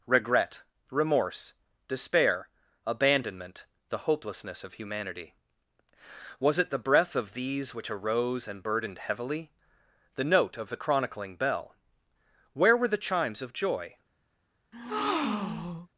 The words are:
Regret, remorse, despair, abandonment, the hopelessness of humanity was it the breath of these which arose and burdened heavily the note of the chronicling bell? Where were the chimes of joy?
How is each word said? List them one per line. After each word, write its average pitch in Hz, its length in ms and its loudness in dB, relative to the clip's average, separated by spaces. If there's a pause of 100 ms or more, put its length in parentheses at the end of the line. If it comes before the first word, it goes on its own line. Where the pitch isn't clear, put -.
Regret, 117 560 4 (260)
remorse, 139 640 0 (340)
despair, 127 640 2 (360)
abandonment, 110 800 0 (220)
the - 200 -2
hopelessness 104 540 -2
of 95 120 -14
humanity 101 600 -8 (1040)
was 143 180 4
it 175 140 0
the 135 80 -2
breath 143 360 4
of 110 180 -2
these 131 420 -4
which 117 160 -6
arose 117 560 0
and 101 160 -10
burdened 107 340 -2
heavily 135 540 -4 (640)
the 131 80 -2
note 151 340 2
of 110 120 -6
the 120 80 -6
chronicling 117 580 -2
bell? 117 400 -2 (760)
Where 202 220 6
were 240 120 2
the 208 100 0
chimes 139 460 -2
of 123 100 -10
joy? 104 440 -4 (2000)